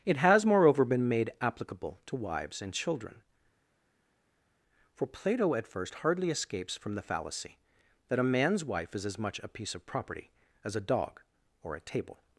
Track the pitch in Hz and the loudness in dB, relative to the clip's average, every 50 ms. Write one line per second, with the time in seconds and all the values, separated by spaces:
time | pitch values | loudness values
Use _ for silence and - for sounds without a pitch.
0 | _ 202 165 131 147 180 196 214 214 220 208 196 175 151 135 139 131 120 127 123 | _ 0 2 6 8 8 8 8 6 6 6 8 8 8 8 8 4 4 4 2
1 | 123 120 120 113 113 - - _ 127 120 - - 117 - - 90 - 78 - - | 2 2 2 2 0 0 -2 _ -2 -2 -2 -4 -10 -10 -8 -8 -8 -8 -10 -10
2 | _ - - 131 110 92 82 76 73 76 - - 104 95 92 - - 175 160 123 | _ -8 -6 -6 -4 -4 -4 -4 -4 -6 -10 -10 -10 -6 -6 -4 -2 -2 -4 -4
3 | 110 - - - _ _ _ _ _ _ _ _ _ _ _ _ _ _ _ _ | -6 -12 -14 -18 _ _ _ _ _ _ _ _ _ _ _ _ _ _ _ _
4 | _ _ _ _ _ _ _ _ _ _ _ _ _ _ _ _ _ _ _ - | _ _ _ _ _ _ _ _ _ _ _ _ _ _ _ _ _ _ _ -6
5 | 139 - - - - 185 233 247 214 170 135 113 110 - - 95 92 - - - | -6 -6 -6 -4 -2 -2 0 2 2 2 2 0 -2 -6 -8 -8 -8 -8 -8 -2
6 | - 156 175 175 185 170 147 - - _ - 92 90 - - - - 107 104 104 | 0 0 0 2 -2 -2 -2 -4 -6 _ -6 -6 -6 -8 -10 -8 -8 -6 -6 -6
7 | - - 87 80 80 80 - - - 78 - _ _ _ _ _ _ _ _ _ | -4 -4 -4 -4 -4 -6 -10 -10 -12 -14 -18 _ _ _ _ _ _ _ _ _
8 | _ _ 127 123 127 131 127 127 135 165 208 202 160 131 98 85 85 - - 104 | _ _ 0 2 2 2 2 2 2 2 0 -2 -2 -4 -4 -4 -4 -4 -8 -6
9 | 95 104 95 107 107 101 - - - - _ - 107 - - 90 _ - - 131 | -6 -6 -6 -4 -6 -6 -6 -8 -14 -14 _ -12 -10 -10 -10 -12 _ -8 -8 -6
10 | 113 - 85 80 - _ _ _ _ _ _ _ _ 110 98 110 98 - 131 110 | -6 -6 -12 -12 -12 _ _ _ _ _ _ _ _ -6 -6 -6 -2 0 0 0
11 | 78 - - - _ _ _ _ _ _ _ _ - 85 76 71 _ - - 120 | 0 -4 -8 -20 _ _ _ _ _ _ _ _ -10 -10 -10 -10 _ -6 -6 -6
12 | - - - _ _ _ _ | -6 -6 -14 _ _ _ _